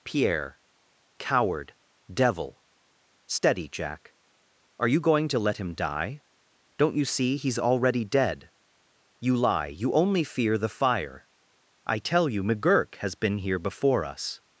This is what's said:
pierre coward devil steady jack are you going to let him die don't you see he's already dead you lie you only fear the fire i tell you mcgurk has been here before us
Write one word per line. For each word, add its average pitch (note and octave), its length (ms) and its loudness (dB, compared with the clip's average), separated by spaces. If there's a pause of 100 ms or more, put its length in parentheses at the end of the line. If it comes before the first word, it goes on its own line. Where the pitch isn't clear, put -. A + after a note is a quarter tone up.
pierre E2+ 560 0 (600)
coward F#2+ 560 0 (360)
devil F#2 520 0 (640)
steady F#2+ 420 0
jack - 460 -10 (640)
are A#2+ 80 0
you C3+ 120 2
going D#3 300 2
to C#3 100 0
let G#2 180 0
him F2+ 180 -6
die E2 460 -4 (560)
don't D3 180 2
you C#3+ 100 2
see C3 320 0
he's B2+ 220 -2
already A#2+ 440 2
dead G#2 460 0 (680)
you B2+ 180 0
lie G#2+ 300 0
you F2 260 -4
only F#3 300 2
fear A2 340 0
the G#2+ 120 -2
fire F#2+ 600 -2 (560)
i A2 140 -2
tell E3+ 300 0
you G2+ 140 -2
mcgurk A2+ 520 0
has G2 200 -6
been G#2 220 -2
here F#2+ 220 -2
before G2+ 440 0
us - 380 -10 (180)